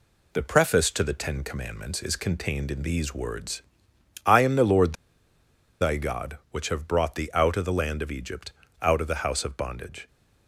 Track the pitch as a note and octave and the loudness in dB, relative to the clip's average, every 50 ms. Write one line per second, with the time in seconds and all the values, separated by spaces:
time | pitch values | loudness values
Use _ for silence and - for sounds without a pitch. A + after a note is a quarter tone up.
0 | _ _ _ _ _ _ _ - - - - D3+ E3 - - F2 E2 - - - | _ _ _ _ _ _ _ -4 -4 4 4 4 4 6 4 2 2 2 -2 -2
1 | E2 C#2+ C#2 - - - D2 C2+ C2+ - - C2+ - - A1 G#1 G#1 B1 - - | -2 -2 -4 -4 -6 -6 -4 -4 -6 -6 -8 -8 -8 -8 -10 -10 -10 -8 -8 -8
2 | - - - - - G2+ E2+ - - - D2 C#2 C#2+ C#2 C#2+ C2+ C#2+ E2 E2+ E2 | -4 -6 -6 -2 -2 -2 -2 -2 -2 -4 -4 -2 -4 -4 -4 -4 -2 -2 -2 -2
3 | D2+ C2+ - C2 B1 A#1+ A1 A1 - - - - _ _ _ _ _ _ _ _ | -2 -4 -6 -8 -8 -8 -8 -8 -8 -10 -10 -10 _ _ _ _ _ _ _ _
4 | _ _ _ - _ G2 G#2+ A#2+ B2+ C3 C3+ C3+ B2 G#2 G2 F#2+ F#2 E2+ D#2+ _ | _ _ _ -2 _ 6 8 8 8 4 4 4 6 6 8 6 6 4 2 _
5 | _ _ _ _ _ _ _ _ _ _ _ _ _ _ _ _ F2+ D#2 D#2 D2 | _ _ _ _ _ _ _ _ _ _ _ _ _ _ _ _ 0 0 0 -2
6 | C#2+ C#2+ B1+ A#1+ - C#2 D2 - _ _ - D2 - - - D2+ D2+ - E2+ E2+ | -4 -4 -6 -6 -8 -10 -12 -16 _ _ -8 -8 -4 -4 -4 -4 -2 0 2 2
7 | E2 D2+ - - D#2 - - E2+ D#2+ E2 F2 G2+ F2 F2+ F2+ F2+ D#2+ D2+ D2+ D2+ | 2 0 -2 -6 -8 -2 2 4 4 4 4 0 -2 0 0 0 0 -2 -2 -4
8 | D2+ D2 C#2+ C2 B1+ - - - - - _ _ - _ _ _ - E2 D#2+ D#2 | -6 -6 -6 -10 -8 -10 -12 -12 -14 -18 _ _ -20 _ _ _ 2 2 2 2
9 | D#2+ D2+ D#2+ - - D2 D2 - - C2+ C2+ - C#2+ B1 B1 A#1+ - - - - | 2 -4 -4 -4 -2 -4 -4 -4 -6 -6 -6 -6 -8 -6 -6 -10 -12 -14 -14 -16
10 | - _ _ _ _ _ _ _ _ | -18 _ _ _ _ _ _ _ _